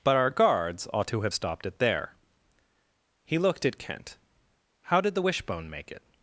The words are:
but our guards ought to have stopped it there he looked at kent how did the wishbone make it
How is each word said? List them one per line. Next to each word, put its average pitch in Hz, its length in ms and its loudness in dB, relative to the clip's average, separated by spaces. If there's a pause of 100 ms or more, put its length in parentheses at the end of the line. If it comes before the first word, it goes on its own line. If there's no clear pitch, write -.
but 135 120 6
our 127 140 4
guards 98 640 2
ought 104 140 0
to 110 140 -2
have 104 120 -2
stopped 82 320 -4
it - 140 -8
there 104 380 0 (1080)
he 156 140 -2
looked 180 280 0
at 127 120 0
kent - 380 -14 (680)
how 175 160 2
did 196 140 -2
the 185 80 -4
wishbone 90 500 -4
make 76 200 -14
it - 140 -16 (180)